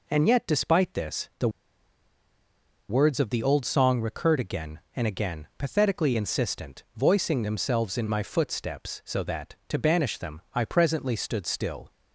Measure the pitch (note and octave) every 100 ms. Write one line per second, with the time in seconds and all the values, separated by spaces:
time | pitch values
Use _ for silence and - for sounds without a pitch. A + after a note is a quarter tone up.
0 | _ D3 D#3+ A#3+ - D3+ - E3+ F#3 -
1 | D#2 - - _ A#2+ - _ _ _ _
2 | _ _ _ _ _ _ _ _ - A#2
3 | D3+ C3+ A2+ A#2 B2 C#3+ - D3 C3 B2
4 | A2 - E3 D3+ G2 F2 D#2 D#2 _ -
5 | A2+ F#2+ G2 D#2+ D2 _ C#3 - G#3 -
6 | D3+ A#2 G#2 - A#2+ - C#2+ - _ G#2+
7 | C#3 G3 - C#3 G#2+ G#2+ - A#2+ A2 -
8 | A2 G#2+ G#2 - D3+ - F2 D2 - -
9 | - G#2+ E2+ D#2+ D2 - _ - D3+ E3+
10 | D3 - D#2+ D#2 _ B2 A#2 - E3 C#3
11 | C3+ A2+ - A2 - - F#2+ D2 C#2+ _
12 | _